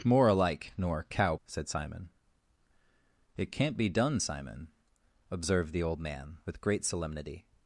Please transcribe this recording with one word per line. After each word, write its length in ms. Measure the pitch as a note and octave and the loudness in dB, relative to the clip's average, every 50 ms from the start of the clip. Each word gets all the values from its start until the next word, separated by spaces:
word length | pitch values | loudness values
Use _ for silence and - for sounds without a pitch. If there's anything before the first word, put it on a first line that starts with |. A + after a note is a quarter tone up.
| - | 4
"More 260 | A#2+ B2 C3+ C3 A2 | 6 6 8 8 8
alike 440 | G2 F#2+ F#2 F2 D#2 - - - - | 8 6 4 4 2 -2 -8 -10 -4
nor 260 | - F#2 F2 E2 D#2 D#2 | -2 0 0 0 -2 -4
cow," 320 | _ - - G2+ F2 D#2+ D2+ _ | _ 0 2 2 2 2 -2 _
said 240 | - - E2 D2 - | -8 -8 -6 -6 -4
Simon. 420 | - D#2+ D2+ D2+ - E2+ F#2+ E2 _ _ _ _ _ _ _ _ _ _ _ _ _ _ _ _ _ _ _ _ _ _ _ _ _ | -6 -6 -6 -6 -8 -12 -14 -14 _ _ _ _ _ _ _ _ _ _ _ _ _ _ _ _ _ _ _ _ _ _ _ _ _
"It 140 | - F#2+ - | -6 -6 -6
can't 260 | - - C3+ D#3 A#2+ | -2 -2 -2 -2 0
be 140 | A2 A2+ G2+ | 0 -2 0
done, 300 | D#2+ A2 A#2+ D3 D3+ G#2 | 2 2 2 2 0 -2
Simon," 500 | - - D#2 C#2+ C#2 B1+ A1 B1+ E2 - _ _ _ _ _ _ _ _ _ _ _ _ | -2 -4 -6 -6 -8 -10 -12 -12 -14 -16 _ _ _ _ _ _ _ _ _ _ _ _
observed 420 | F#2 F2+ D#2+ E2 F#2+ F2+ E2+ D#2 | -8 -6 0 2 2 2 2 0
the 100 | D#2+ F2 | -2 0
old 180 | E2+ E2 E2 D2+ | 0 0 -2 -2
man, 360 | D#2+ D2+ C#2+ C2+ C#2 D2 E2+ - _ | -4 -6 -6 -6 -10 -12 -14 -10 _
with 160 | - - - | -10 -10 -2
great 240 | - G#2+ G#2 G2+ - | 0 0 0 0 -2
solemnity. 640 | - - F2 E2 D#2+ D#2 D2+ D2 D2 C#2+ E2 _ _ _ _ _ | -2 -2 -2 -4 -4 -6 -6 -8 -8 -12 -12 _ _ _ _ _